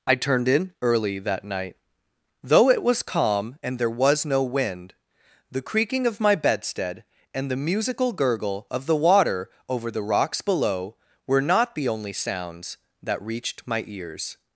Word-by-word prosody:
I 130 - +7
turned 125 -1 +1
in 165 +8 +2
early 110 -5 +1
that 95 -1 -3
night. 95 -2 -6 0.7
Though 250 - +7
it 255 - +5
was 245 -1 +2
calm 110 - 0
and 125 0 -4
there 120 -1 +1
was 140 +6 +3
no 135 -2 +2
wind, 125 -9 -3 0.6
the 130 0 -3
creaking 225 - 0
of 225 -2 -3
my 210 -1 +5
bedstead 105 - -2 0.3
and 135 0 -3
the 130 - -1
musical 220 - -1
gurgle 110 - -1
of 130 +1 -4
the 160 - +3
water 160 - +4 0.2
over 120 -2 -3
the 110 - -3
rocks 105 +8 +1
below 105 - -1 0.3
were 135 0 +4
not 210 - +2
the 145 -4 -2
only 105 -3 -4
sounds 90 -2 -5 0.3
that - - -3
reached 115 +3 -6
my 115 -2 -2
ears. 90 -6 -8
125 Hz, 165 wpm, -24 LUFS, 105-160 Hz, 0.7 s, I